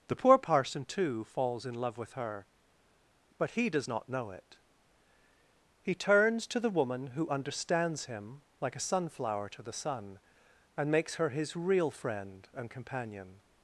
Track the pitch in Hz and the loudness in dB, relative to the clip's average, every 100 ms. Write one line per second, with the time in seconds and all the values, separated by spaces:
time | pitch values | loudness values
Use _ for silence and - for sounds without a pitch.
0 | - - 254 262 - 151 127 151 127 - | -4 2 8 8 8 2 2 -6 -6 -2
1 | 170 113 107 - 127 120 127 120 123 117 | 0 -2 -4 -2 -2 -2 -6 -4 -4 -4
2 | 110 - 117 104 95 _ _ _ _ _ | -10 -6 -6 -6 -12 _ _ _ _ _
3 | _ _ _ _ 160 - 240 156 127 110 | _ _ _ _ -2 0 0 0 0 -4
4 | - 127 110 92 _ - _ _ _ _ | -2 -6 -6 -10 _ -20 _ _ _ _
5 | _ _ _ _ _ _ _ _ - 180 | _ _ _ _ _ _ _ _ -4 -2
6 | - 202 220 226 - 247 226 175 127 127 | 6 8 8 2 -2 0 2 4 2 0
7 | 135 127 165 139 135 - - 170 170 151 | -6 -4 0 0 -2 -6 0 2 2 -2
8 | - 110 104 139 _ _ 135 131 - 185 | -6 -8 -10 -16 _ _ -4 -4 -2 0
9 | 165 - 120 104 101 - 117 - 156 127 | -2 -4 -2 -2 -4 -10 -10 -6 -6 -6
10 | 101 98 _ _ _ _ _ - 147 156 | -8 -16 _ _ _ _ _ -2 2 2
11 | 160 - 160 143 151 175 175 190 156 - | 2 -2 0 0 -4 -4 2 2 2 -2
12 | 135 104 98 95 - 135 117 131 113 127 | -4 -4 -8 -14 -14 -10 -10 -10 -8 -6
13 | 113 101 95 98 _ _ | -6 -8 -12 -18 _ _